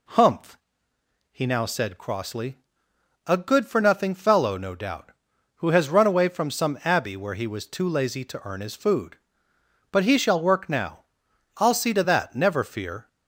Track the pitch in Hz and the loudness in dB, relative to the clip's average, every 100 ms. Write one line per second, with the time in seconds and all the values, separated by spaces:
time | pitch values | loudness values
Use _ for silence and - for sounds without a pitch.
0 | _ - 226 110 - - _ _ _ _ | _ 4 4 4 -12 -20 _ _ _ _
1 | _ _ _ _ 127 123 113 - 110 87 | _ _ _ _ -2 -2 -2 -4 -6 -6
2 | - 98 - 113 123 135 _ _ _ _ | -8 -8 -8 -8 -10 -12 _ _ _ _
3 | _ _ - 180 180 269 226 226 208 190 | _ _ -2 -2 2 0 2 2 2 2
4 | 196 185 214 208 113 95 95 90 101 82 | -2 -2 2 2 2 -4 -8 -8 -10 -10
5 | - _ _ _ _ _ 165 170 139 185 | -14 _ _ _ _ _ 2 2 4 4
6 | 214 180 180 180 151 - 156 135 165 180 | 4 2 0 -2 -6 -2 -2 -2 0 0
7 | 107 95 101 98 117 104 - - 180 156 | -2 -8 -8 -6 -6 -6 -10 -4 -2 0
8 | 131 135 127 - 101 95 104 - 208 170 | -2 -6 -10 -12 -10 -10 -10 -4 0 0
9 | 82 - _ _ _ _ _ _ _ 196 | -2 -18 _ _ _ _ _ _ _ 0
10 | 196 277 - 170 175 185 - 139 90 - | 2 2 2 2 2 0 0 -4 -4 -10
11 | _ _ _ _ _ - 233 233 240 202 | _ _ _ _ _ 0 2 2 0 0
12 | 180 151 - 117 190 156 110 113 90 98 | 2 0 0 0 0 0 -4 -6 -8 -12
13 | _ _ | _ _